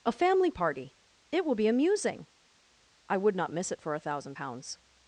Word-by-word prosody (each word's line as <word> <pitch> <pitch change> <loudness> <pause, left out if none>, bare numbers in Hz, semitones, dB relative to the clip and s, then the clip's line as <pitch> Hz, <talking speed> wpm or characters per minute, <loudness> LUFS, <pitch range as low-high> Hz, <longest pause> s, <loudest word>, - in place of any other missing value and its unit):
A 235 - +2
family 365 +5 +4
party; - - -3 0.4
it 355 +4 +1
will 265 -5 +2
be 215 -1 +3
amusing! 320 - +2 0.8
I 200 - +1
would 210 +1 +3
not 165 -4 -2
miss 175 +3 -3
it - - -6
for 155 - -4
a 150 - -3
thousand 145 -3 -6
pounds. 125 -2 -9
215 Hz, 190 wpm, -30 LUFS, -, 0.8 s, family